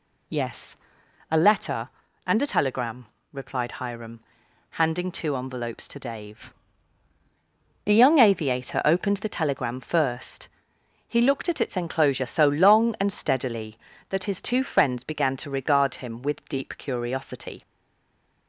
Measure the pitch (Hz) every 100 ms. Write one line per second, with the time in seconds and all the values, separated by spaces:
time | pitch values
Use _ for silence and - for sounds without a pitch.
0 | _ _ _ 151 127 - - - _ _
1 | _ _ _ 160 185 208 - 120 120 _
2 | _ _ - 214 285 190 139 127 120 117
3 | 117 _ _ 139 - 131 120 - 123 117
4 | 113 117 _ _ _ _ _ - 160 165
5 | 180 - 156 135 131 127 120 - - 135
6 | 123 113 104 107 - _ _ _ _ _
7 | _ _ _ _ _ _ _ _ - 214
8 | 262 320 214 190 143 127 - - - 175
9 | 202 202 214 - 156 135 120 127 - 170
10 | 139 123 - - - _ _ _ _ _
11 | _ 226 240 277 - 320 226 180 170 -
12 | 147 131 127 - 147 143 185 214 233 -
13 | 202 - - 131 127 117 110 - - -
14 | _ 190 - 185 - 247 262 - 143 123
15 | - 156 135 131 147 135 135 143 139 -
16 | 123 117 135 143 _ 135 - - - 123
17 | 120 131 - 127 - - _ _ _ _
18 | _ _ _ _